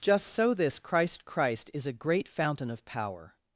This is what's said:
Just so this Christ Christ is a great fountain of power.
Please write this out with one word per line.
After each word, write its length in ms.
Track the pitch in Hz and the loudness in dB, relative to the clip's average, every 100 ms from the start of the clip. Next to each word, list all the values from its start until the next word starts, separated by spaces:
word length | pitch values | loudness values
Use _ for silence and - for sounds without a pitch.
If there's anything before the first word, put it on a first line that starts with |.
Just 240 | - 202 | 4 2
so 300 | - - 233 | 2 2 2
this 240 | 208 151 - | 4 0 0
Christ 460 | - 170 170 - | 0 2 2 -2
Christ 440 | - - 135 117 - | -6 0 0 0 -6
is 100 | 147 | -6
a 80 | 135 | -6
great 340 | 117 151 180 - | -4 0 0 0
fountain 440 | - 151 143 123 | -2 0 0 -6
of 120 | 117 | -6
power. 500 | - 120 104 90 80 _ _ | -8 -4 -4 -6 -14 _ _